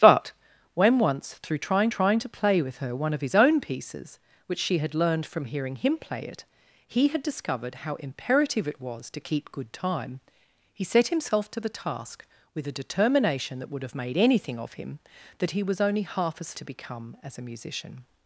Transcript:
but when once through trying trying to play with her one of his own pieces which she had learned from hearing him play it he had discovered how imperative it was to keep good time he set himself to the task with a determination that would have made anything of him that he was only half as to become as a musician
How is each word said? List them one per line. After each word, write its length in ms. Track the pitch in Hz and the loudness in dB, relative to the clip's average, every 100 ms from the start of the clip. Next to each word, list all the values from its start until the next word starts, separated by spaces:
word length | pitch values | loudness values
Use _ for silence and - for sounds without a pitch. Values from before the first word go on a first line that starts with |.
but 300 | 214 139 - _ _ _ _ | 12 10 0 _ _ _ _
when 240 | - 208 254 | 2 4 6
once 380 | 175 135 - | 2 0 -8
through 240 | - - 156 | -18 -6 -6
trying 320 | - 190 226 | 0 2 2
trying 320 | - 190 226 | 2 2 2
to 100 | 233 | -2
play 320 | - 208 190 | -2 2 2
with 160 | 131 - | 0 -4
her 180 | 131 127 | -6 -2
one 180 | 151 | -2
of 80 | 151 | -2
his 120 | 135 | 2
own 260 | 190 262 320 | 6 6 4
pieces 600 | - 139 - - - - _ _ - | 0 -6 -6 -12 -12 -18 _ _ -8
which 140 | 180 | -6
she 180 | - 170 | 0 0
had 140 | 147 | 0
learned 320 | 151 170 160 156 | 0 2 0 -4
from 200 | 160 127 | -6 -6
hearing 320 | 143 131 131 | -6 -6 0
him 200 | 262 320 | 0 0
play 240 | - 117 | -4 -8
it 220 | - - - _ _ _ _ | -8 -14 -20 _ _ _ _
he 220 | 233 285 | 2 2
had 140 | 302 | 2
discovered 640 | 285 - - 127 123 - 160 | -4 -6 -4 -4 -6 -8 -8
how 100 | 147 | -6
imperative 720 | 139 - - 269 302 233 147 | -8 -10 2 2 4 0 -2
it 140 | - | -6
was 280 | 127 117 - | -10 -10 -10
to 120 | 147 | -12
keep 300 | - 151 - | -2 -2 -2
good 200 | - 117 | -10 -10
time 480 | - 185 160 120 131 _ _ _ _ _ | -6 -4 -4 -6 -12 _ _ _ _ _
he 100 | - | -8
set 240 | 185 233 240 | 2 4 4
himself 420 | 330 - 214 208 | -2 0 -2 -2
to 100 | - | -8
the 80 | 214 | -8
task 560 | - 165 120 117 - - _ _ | -6 -6 -6 -10 -16 -20 _ _
with 140 | 160 139 | -8 -8
a 40 | |
determination 840 | 139 131 - 226 277 208 135 - 127 | -8 -6 2 4 4 2 0 -6 -10
that 100 | 135 | -8
would 120 | 139 | -8
have 140 | 127 139 | -6 -6
made 220 | 123 139 | -4 4
anything 420 | 240 254 - 117 | 4 4 0 -8
of 140 | 120 | -8
him 260 | - 131 143 _ - - _ | -10 -12 -12 _ -20 -20 _
that 140 | 180 | -2
he 120 | 190 | -2
was 160 | 196 190 | -2 0
only 220 | 202 208 | 2 0
half 400 | 185 - 165 - | -2 -2 -2 -4
as 120 | 160 | -12
to 100 | - | -10
become 520 | 139 131 - 120 117 - | -12 -12 -10 -10 -10 -14
as 160 | 143 - | -14 -12
a 60 | |
musician 640 | 123 117 - - - 127 123 _ | -12 -10 -10 -10 -12 -16 -20 _